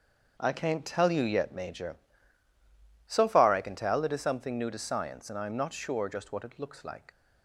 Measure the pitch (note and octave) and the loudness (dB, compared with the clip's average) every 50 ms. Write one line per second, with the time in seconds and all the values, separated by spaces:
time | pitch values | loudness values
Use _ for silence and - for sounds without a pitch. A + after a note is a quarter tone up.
0 | _ _ _ _ _ _ _ _ - B2+ C3+ - - D#3+ D#3+ D3+ C3+ - - E3+ | _ _ _ _ _ _ _ _ -2 -2 -2 0 0 0 0 -2 -4 -4 2 4
1 | F3 F3 E3+ D#3 B2 A2 G#2 G2+ D#2 - D2+ F#2 F#2 F2+ E2+ - F2+ E2+ D2+ - | 4 4 4 2 2 2 2 2 0 0 -4 -8 -8 -8 -8 -8 -8 -10 -10 -12
2 | _ _ _ _ _ _ _ _ _ _ _ _ _ _ - _ - - - - | _ _ _ _ _ _ _ _ _ _ _ _ _ _ -20 _ -20 -20 -20 -20
3 | - _ - - A3 A3 - E3 B2 G#2+ G2 F#2+ - G2+ F#2+ - A2+ G2 G#2+ C#3 | -14 _ 2 2 2 6 8 8 8 8 6 4 0 -6 -8 -2 0 0 2 2
4 | D#3 D3 D3 C#3 - D3+ C3 B2 - C3+ B2 A#2+ A#2 A#2 G#2+ A2 - - C3+ A2 | 0 -2 -4 -2 -2 -2 -2 -2 -4 -6 -4 -2 -4 -4 -4 -8 -6 -4 -4 -4
5 | F2 C#2 C2 B1+ - - G#2+ G2+ G#2 G#2 A2 B2 C#3 D#3+ - - - - C#3 A2+ | -4 -6 -10 -14 -14 -10 -8 -6 -6 -6 -4 -4 -4 -4 -6 -10 -6 -4 -2 -2
6 | G#2 G2 G2+ G2+ - - - G2+ - A#2+ - - C#3+ C#3 - - - D#2 - - | -2 -2 -4 -8 -8 -6 -10 -10 -10 -10 -12 -12 -12 -12 -12 -14 -14 -12 -14 -14
7 | _ - _ _ _ _ _ _ | _ -20 _ _ _ _ _ _